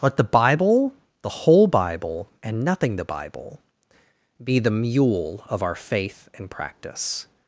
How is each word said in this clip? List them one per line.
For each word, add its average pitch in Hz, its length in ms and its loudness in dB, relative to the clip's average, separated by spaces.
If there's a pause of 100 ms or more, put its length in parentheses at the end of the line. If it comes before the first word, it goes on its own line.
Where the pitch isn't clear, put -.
Let 139 160 2
the 139 60 4
Bible, 180 720 2 (260)
the 107 80 -8
whole 185 380 4
Bible, 85 640 -2 (100)
and 113 240 -4
nothing 156 300 -2
the 87 100 -6
Bible, 73 560 -12 (800)
be 127 140 0
the 113 140 2
mule 110 760 0
of 101 140 -4
our 87 140 -2
faith - 600 -6
and 98 140 -14
practice. - 800 -10 (200)